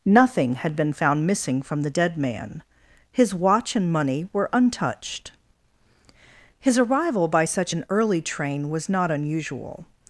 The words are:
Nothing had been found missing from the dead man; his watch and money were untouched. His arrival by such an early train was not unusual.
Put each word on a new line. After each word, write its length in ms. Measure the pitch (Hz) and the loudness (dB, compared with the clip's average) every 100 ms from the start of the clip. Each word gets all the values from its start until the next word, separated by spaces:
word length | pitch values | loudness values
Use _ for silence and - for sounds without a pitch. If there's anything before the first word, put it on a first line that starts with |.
Nothing 500 | 196 214 254 - 127 | 8 6 6 2 0
had 200 | 127 160 | 0 -2
been 180 | 151 151 | 0 -2
found 340 | 147 156 147 160 | 2 2 2 0
missing 340 | 196 - 131 | 0 -2 -4
from 220 | - 147 | -2 -4
the 60 | 147 | -2
dead 260 | 156 175 165 | 0 0 0
man; 460 | 131 110 107 156 - _ _ _ _ | -4 -4 -10 -12 -18 _ _ _ _
his 220 | - 226 | -4 -2
watch 420 | 185 190 214 - | 0 0 0 0
and 160 | 233 180 | -2 0
money 380 | 160 139 135 180 | 0 0 -2 -4
were 160 | 202 - | -4 -2
untouched. 800 | 247 247 - 143 - - - - _ _ _ _ _ _ _ _ _ - - - _ | 2 2 2 -4 -4 -12 -14 -16 _ _ _ _ _ _ _ _ _ -20 -20 -20 _
His 180 | 269 240 | 2 2
arrival 500 | 233 269 339 226 165 | 2 2 0 0 2
by 180 | 165 | 2
such 320 | 160 - 180 | 2 -2 -2
an 120 | 165 - | -4 -2
early 320 | 202 226 170 | 0 2 0
train 480 | 156 - 143 143 147 | -2 -6 -4 -4 -4
was 200 | 160 156 | -4 -2
not 220 | 190 175 | -2 0
unusual. 720 | 147 147 160 147 127 - - 170 _ | 0 -2 -4 -4 -10 -10 -14 -18 _